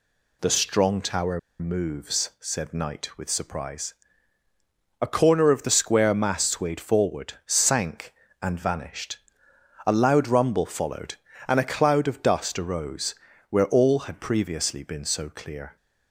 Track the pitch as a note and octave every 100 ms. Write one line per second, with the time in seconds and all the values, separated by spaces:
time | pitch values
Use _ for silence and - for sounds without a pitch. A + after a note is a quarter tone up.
0 | _ _ _ _ F2+ - - G#2+ F#2+ G2
1 | - F#2 F2+ F2 _ - E2+ F2+ E2+ D2
2 | - - - _ - - D#2 E2 D2+ D2
3 | - - D#2 - - D#2 C#2 D2+ - _
4 | _ _ _ _ _ _ _ _ _ _
5 | - - D#3+ D#3+ D3+ C3+ - - - A2
6 | A2 G#2 G#2 F2+ - - F2 E2 - G#2+
7 | G2+ D2+ C2+ - - - - C3 F2 -
8 | - _ _ _ F#2+ F2 F#2 E2+ C#2+ -
9 | - - _ _ _ _ _ - - G#2+
10 | B2+ D3 A#2 B2 B2+ F#2+ E2 - D#2+ -
11 | - - _ - - C3 C3 - D3+ D3
12 | D3 B2 A#2+ F#2+ - - F2 F2 D2 C#2
13 | - - _ _ _ G2+ G2 C3 C3 C#3
14 | - E2+ - A2+ F2+ D#2+ - C#2+ C#2+ D2+
15 | D2 - D2+ - - D2 C#2 _ _ _
16 | _